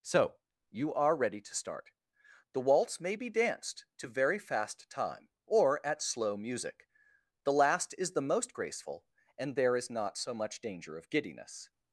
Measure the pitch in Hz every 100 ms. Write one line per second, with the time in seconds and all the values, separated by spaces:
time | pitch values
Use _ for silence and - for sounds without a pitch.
0 | - 165 - _ _ _ _ 107 151 -
1 | 147 160 113 107 101 - - 78 - _
2 | _ _ _ - _ 131 127 143 233 -
3 | 175 214 247 220 233 - - - - -
4 | 135 120 135 202 - 120 107 - - -
5 | 101 65 _ _ _ 220 147 143 143 151
6 | - 123 110 101 110 123 - - _ _
7 | _ _ _ _ - 143 143 170 - -
8 | 180 156 139 196 247 - 82 - - 73
9 | _ _ _ - 139 127 127 123 - 113
10 | 101 - - 117 107 - 113 90 82 78
11 | - 151 104 62 - - - _ _